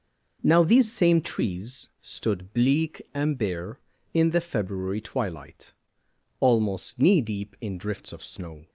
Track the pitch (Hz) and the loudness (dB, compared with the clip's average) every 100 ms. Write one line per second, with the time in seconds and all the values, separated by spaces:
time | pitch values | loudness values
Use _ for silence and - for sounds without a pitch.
0 | _ _ _ _ 151 165 165 240 233 - | _ _ _ _ 4 4 6 4 4 2
1 | 170 170 - - 117 90 113 - - _ | 4 4 0 -2 -2 -2 -8 -10 -12 _
2 | - - 117 95 92 120 127 147 160 - | -8 -4 -2 -2 -2 0 2 2 -2 -8
3 | - 143 151 135 101 87 92 131 _ _ | -10 -4 -2 0 -2 -4 -8 -12 _ _
4 | _ 165 165 170 - 117 95 95 95 104 | _ 0 2 0 -2 -4 -4 -4 -4 -4
5 | - 131 104 80 69 _ - _ _ _ | -4 -4 -4 -6 -14 _ -20 _ _ _
6 | _ _ _ _ 131 117 107 98 - - | _ _ _ _ 2 2 0 -2 -8 2
7 | 151 190 110 101 101 - 107 92 104 101 | 4 4 0 -6 -8 -8 -8 -6 -4 -6
8 | - 85 - - 87 78 78 | -8 -8 -6 -6 -8 -10 -16